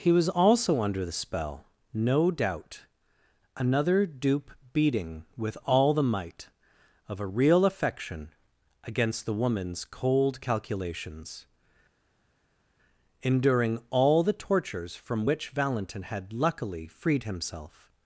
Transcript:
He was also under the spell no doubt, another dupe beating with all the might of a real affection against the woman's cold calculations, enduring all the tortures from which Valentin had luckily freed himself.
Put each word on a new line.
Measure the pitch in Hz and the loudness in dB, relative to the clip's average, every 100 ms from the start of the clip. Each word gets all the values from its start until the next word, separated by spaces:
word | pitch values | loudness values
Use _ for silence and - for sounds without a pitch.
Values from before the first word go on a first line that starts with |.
He | 175 | 4
was | 175 165 | 4 4
also | 175 190 233 - 139 | 4 6 6 4 2
under | 104 95 | 2 0
the | 87 - | -4 -6
spell | - 90 76 71 _ _ _ | -6 -6 -4 -8 _ _ _
no | 110 113 139 170 | -2 2 4 2
doubt, | 170 104 85 - - - _ _ _ _ _ _ - | 0 -2 -4 -10 -20 -20 _ _ _ _ _ _ -2
another | 123 135 151 190 | 0 2 2 2
dupe | 196 135 139 143 - - - | 0 -2 0 0 -2 -20 -4
beating | 156 151 117 82 80 - | 2 2 2 -4 -10 -14
with | - 110 - | -6 -6 -6
all | - 131 139 | 2 4 4
the | 151 135 | 4 2
might | 101 85 - - _ _ _ _ _ - | 0 -4 -14 -20 _ _ _ _ _ -12
of | 98 | -8
a | |
real | 101 101 143 175 | -4 2 4 6
affection | 190 - 135 - - 82 76 _ _ _ _ _ | 4 0 -4 -4 -12 -10 -12 _ _ _ _ _
against | - 110 113 110 | -8 -2 -2 -2
the | - | -6
woman's | 107 123 107 90 87 | -2 0 0 -4 -8
cold | - - 127 135 135 131 | -12 -4 0 2 2 -2
calculations, | - 110 - 101 87 80 92 80 80 - _ _ _ _ _ _ _ _ _ _ _ _ _ _ _ _ _ _ | -4 -4 -4 -6 -4 -6 -12 -14 -14 -18 _ _ _ _ _ _ _ _ _ _ _ _ _ _ _ _ _ _
enduring | 131 131 135 123 117 113 _ | 0 2 4 2 0 -2 _
all | 127 135 160 | 2 4 4
the | 170 | 2
tortures | 208 - 196 - 92 87 - | -2 0 0 0 -8 -10 -14
from | - 113 | -4 -2
which | 110 156 - | 0 -2 -4
Valentin | 143 139 120 95 104 | -4 -2 -2 -6 -10
had | 90 104 95 | -8 -8 -8
luckily | 113 160 - 110 85 80 | -2 -2 -2 -8 -8 -12
freed | _ 165 143 | _ -2 -2
himself. | 110 90 - 80 76 _ _ _ | -2 -8 -8 -10 -14 _ _ _